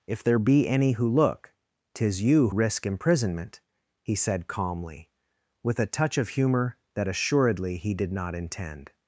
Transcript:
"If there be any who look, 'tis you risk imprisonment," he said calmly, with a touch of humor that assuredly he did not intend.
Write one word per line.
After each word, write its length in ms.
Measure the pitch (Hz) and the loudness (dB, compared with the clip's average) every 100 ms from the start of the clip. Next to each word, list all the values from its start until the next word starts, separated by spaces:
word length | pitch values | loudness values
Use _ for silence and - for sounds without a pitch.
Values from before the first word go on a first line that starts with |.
| - | -6
"If 160 | 113 | -2
there 160 | - 120 | 2 4
be 280 | 110 139 - | 6 4 4
any 260 | 135 135 | 2 2
who 140 | 117 120 | 2 2
look, 460 | 131 135 - - _ _ _ _ | 4 2 0 -16 _ _ _ _
'tis 280 | - 110 92 | -2 -2 2
you 280 | 110 156 117 | 2 4 4
risk 340 | 98 110 - 101 | 2 -2 -2 -4
imprisonment," 720 | 98 160 165 110 85 85 - _ _ _ _ | -2 0 2 0 -4 -8 -16 _ _ _ _
he 140 | - 107 | -6 -2
said 320 | - 95 87 | -2 -4 -4
calmly, 640 | - 92 87 85 78 82 _ _ _ _ _ | -6 -4 -6 -10 -14 -20 _ _ _ _ _
with 160 | 120 117 | -4 -2
a 60 | 104 | -2
touch 320 | - 156 - | -2 -2 -2
of 120 | 117 | -2
humor 480 | - 131 127 123 - _ | 0 0 2 -2 -6 _
that 140 | - 98 | -4 -4
assuredly 720 | 92 - 143 127 92 92 90 | -4 0 2 2 0 -4 -4
he 160 | 104 | -4
did 180 | 92 95 | -2 -2
not 220 | 95 90 | -4 -6
intend. 580 | 87 87 - 82 76 69 _ | -6 -8 -8 -10 -12 -16 _